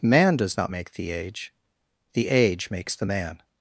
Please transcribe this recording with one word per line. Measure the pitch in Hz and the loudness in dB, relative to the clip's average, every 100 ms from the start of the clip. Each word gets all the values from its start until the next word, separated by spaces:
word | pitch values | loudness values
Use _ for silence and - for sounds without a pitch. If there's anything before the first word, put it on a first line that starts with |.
Man | 113 139 190 | 6 6 6
does | 151 98 - | 4 0 -2
not | 90 | -4
make | 90 87 | -6 -8
the | - 90 | -10 -6
age. | 85 87 - - _ _ _ _ _ _ | -6 -8 -12 -16 _ _ _ _ _ _
The | 123 95 | -4 2
age | 131 110 90 - | 4 2 0 -6
makes | 95 - | -8 -8
the | - | -6
man. | 98 98 82 85 _ _ | -4 -2 -4 -10 _ _